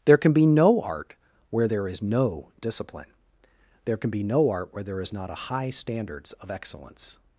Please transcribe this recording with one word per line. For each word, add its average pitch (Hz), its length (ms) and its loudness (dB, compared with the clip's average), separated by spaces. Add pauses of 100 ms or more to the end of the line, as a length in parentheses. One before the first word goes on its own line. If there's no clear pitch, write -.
There 147 120 10
can 156 160 4
be 156 140 6
no 160 340 6
art 78 340 -10 (340)
where 113 180 0
there 104 220 -2
is 90 140 -8
no 104 500 -2 (100)
discipline, - 500 -8 (720)
there 113 120 0
can 117 120 -4
be 104 140 -2
no 127 260 2
art 92 240 -6
where 101 100 -10
there 95 180 -8
is 90 120 -8
not 95 180 -8
a 82 40 -10
high 131 340 -8
standards 113 640 -10
of - 200 -16
excellence. - 680 -14 (220)